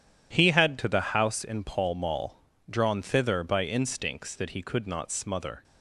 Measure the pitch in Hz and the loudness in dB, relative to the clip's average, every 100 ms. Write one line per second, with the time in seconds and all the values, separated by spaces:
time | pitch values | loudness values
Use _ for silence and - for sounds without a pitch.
0 | _ _ _ - 175 160 160 131 107 98 | _ _ _ 4 6 6 4 2 0 0
1 | - 107 110 - - 110 98 - 92 87 | 2 2 2 0 -6 -6 -4 -2 -2 -2
2 | 87 76 - - _ _ - 113 113 101 | -2 -2 -6 -10 _ _ -6 0 2 0
3 | - 135 117 92 82 98 85 120 131 - | 2 2 2 0 2 0 2 0 -2 -2
4 | 82 67 - - 92 98 - 123 98 85 | -6 -6 -12 -8 -6 -6 -4 -4 -2 -4
5 | - - 104 92 73 - _ _ | -4 -6 -4 -4 -6 -12 _ _